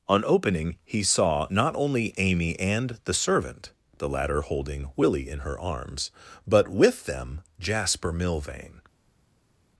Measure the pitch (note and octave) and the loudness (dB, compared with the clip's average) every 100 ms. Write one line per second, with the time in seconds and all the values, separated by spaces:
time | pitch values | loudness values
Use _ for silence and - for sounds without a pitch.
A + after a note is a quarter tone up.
0 | - G2+ C3+ F#3 G#2+ E2+ E2 - - A2 | 4 2 6 4 4 0 -2 -6 -6 -2
1 | G2 - F#2 D2 D#2+ G2 C#3+ - C#3+ B2+ | 0 4 4 2 0 0 0 0 -2 0
2 | A2+ - F#2+ F2 E2+ - F#2 G#2+ B2+ A#2 | -2 -2 0 2 0 -2 -2 -2 -4 -6
3 | - - - F#3 C#2+ - - _ _ _ | -4 -2 2 0 -2 -12 -20 _ _ _
4 | C#2 C2+ C#2+ C#2+ - C#2+ C#2 C#2+ C2+ - | -4 -2 -2 -2 -2 -4 -4 -8 -8 0
5 | D3 E2 B1+ D2+ C#2 C2+ F2+ C2+ - C2+ | 2 2 -4 -8 -8 -6 -6 -6 -8 -10
6 | - - - - - G#2+ - F#2 G#3+ - | -10 -12 -20 -16 4 4 6 6 4 4
7 | - C2 B1+ D2+ - - G2 A2 F#2+ - | -8 -8 -8 -10 -14 -8 -4 -2 -2 -2
8 | F2 E2+ F2+ D#2+ C#2+ - - - _ _ | -4 -2 0 -2 -6 -12 -16 -20 _ _
9 | _ _ _ _ _ _ _ | _ _ _ _ _ _ _